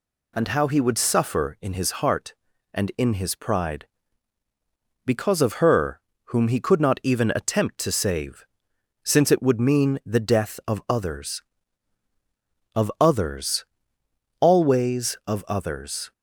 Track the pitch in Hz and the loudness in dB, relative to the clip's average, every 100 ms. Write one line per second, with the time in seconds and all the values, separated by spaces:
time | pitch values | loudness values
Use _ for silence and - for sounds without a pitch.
0 | _ _ _ 113 113 127 147 143 123 117 | _ _ _ -6 -2 0 2 2 2 0
1 | - 185 156 85 71 - 101 92 87 - | 0 0 0 -2 -2 -6 -8 -4 -4 -2
2 | 143 90 - _ _ _ _ - 101 - | 0 0 -4 _ _ _ _ -4 -4 0
3 | 123 101 92 - - 101 82 73 - _ | -2 0 -4 -6 -2 -2 -2 -6 -14 _
4 | _ _ _ _ _ _ _ _ _ _ | _ _ _ _ _ _ _ _ _ _
5 | - 123 - 180 127 - 165 110 71 - | -4 -2 -2 2 0 2 4 4 2 -8
6 | _ _ - 117 113 123 - 185 147 127 | _ _ -4 -2 0 -2 2 2 4 0
7 | 131 120 113 - - - 156 - 98 - | 0 0 0 0 -2 -2 -2 -4 -6 -2
8 | 104 82 71 - _ _ _ _ _ _ | -2 -2 -6 -14 _ _ _ _ _ _
9 | - 147 139 - 127 113 123 143 139 135 | 0 2 4 4 2 2 2 2 2 -2
10 | - 113 107 113 107 - - 104 - 120 | -2 -2 2 0 0 -8 -6 -6 -2 -2
11 | 90 71 69 - _ _ _ _ _ _ | -2 -8 -10 -12 _ _ _ _ _ _
12 | _ _ _ _ _ _ _ 113 107 - | _ _ _ _ _ _ _ -2 -2 4
13 | 160 123 80 69 - - - _ _ _ | 2 4 -4 -6 -6 -6 -8 _ _ _
14 | _ _ _ _ 165 180 151 127 123 123 | _ _ _ _ 4 6 4 2 2 -2
15 | 120 - - 107 - 101 87 69 71 - | -6 -8 -6 -6 -4 -4 -4 -8 -10 -12
16 | - _ | -12 _